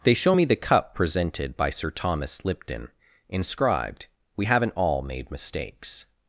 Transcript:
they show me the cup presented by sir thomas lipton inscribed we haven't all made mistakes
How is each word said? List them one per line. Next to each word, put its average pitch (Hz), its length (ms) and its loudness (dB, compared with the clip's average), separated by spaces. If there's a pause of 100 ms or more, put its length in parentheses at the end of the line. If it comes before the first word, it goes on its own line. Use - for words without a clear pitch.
they 120 100 6
show 185 220 4
me 180 120 4
the 123 100 2
cup - 400 2
presented 82 600 -2
by 71 140 0
sir 78 200 -4
thomas 78 540 -4
lipton 62 440 -6 (400)
inscribed 92 800 -2 (300)
we 101 100 -2
haven't 117 300 2
all 76 280 0
made 65 280 -8
mistakes - 760 -4 (220)